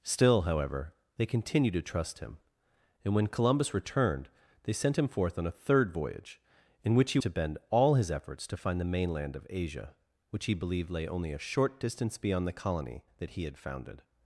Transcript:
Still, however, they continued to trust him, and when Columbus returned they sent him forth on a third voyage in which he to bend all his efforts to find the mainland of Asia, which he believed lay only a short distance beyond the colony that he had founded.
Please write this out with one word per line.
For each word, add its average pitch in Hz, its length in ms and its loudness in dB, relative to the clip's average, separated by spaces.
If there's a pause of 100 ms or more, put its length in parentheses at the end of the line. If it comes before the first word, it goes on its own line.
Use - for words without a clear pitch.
Still, 120 400 6
however, 73 500 -2 (240)
they 117 80 2
continued 120 480 2
to 87 80 0
trust - 380 -4
him, - 200 -12 (640)
and 101 80 2
when 104 140 4
Columbus 127 460 2
returned 92 560 0 (340)
they 110 100 -2
sent 143 240 0
him 147 100 2
forth 92 300 0
on 85 80 -2
a 85 120 -4
third 131 360 2
voyage 67 460 -6 (440)
in 113 120 4
which 131 180 4
he 143 60 4
to - 100 0
bend 78 280 -2 (120)
all 135 260 6
his 98 160 2
efforts 71 360 -6
to 101 100 -8
find 90 220 -2
the 90 160 0
mainland 76 420 -2
of - 120 -14
Asia, 76 440 -6 (380)
which 107 140 -6
he 110 80 0
believed 87 360 -2
lay 80 180 -4
only 87 240 -4
a 71 60 -6
short 135 420 -2
distance 117 380 -4
beyond 92 280 0
the 87 80 -2
colony 71 520 -6 (140)
that 85 120 -8
he 87 140 -6
had 71 140 -8
founded. 62 440 -10 (240)